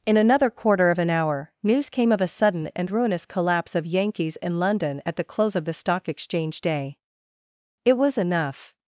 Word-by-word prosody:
In 215 -1 +4
another 255 +5 +5
quarter 200 -5 +3
of 175 - +2
an 170 -1 +1
hour 155 -2 -1
news 240 +7 +2
came 240 -3 +1
of 215 -3 +2
a 185 - +2
sudden 175 -3 +1
and 180 0 -3
ruinous 210 -5 -1
collapse 175 -2 -1
of 170 -2 -1
"Yankees" 180 -2 -2
in 175 -1 -4
London 175 -7 -1
at 170 -1 -5
the 175 - -3
close 215 -2 -1
of 170 - -2
the 165 - -3
Stock 175 +2 -2
Exchange 160 0 -3
day. 145 -4 -3 0.9
It 250 +1 +6
was 275 0 +2
enough. 170 - -2
180 Hz, 195 wpm, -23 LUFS, 165-215 Hz, 0.9 s, It